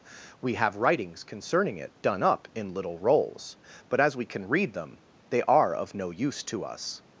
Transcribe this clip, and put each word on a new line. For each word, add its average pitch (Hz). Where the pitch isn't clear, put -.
We 123
have 104
writings 110
concerning 139
it 71
done 101
up -
in 101
little 87
rolls, 110
but 123
as 139
we 120
can 98
read 151
them 80
they 123
are 120
of -
no 95
use 113
to 95
us. -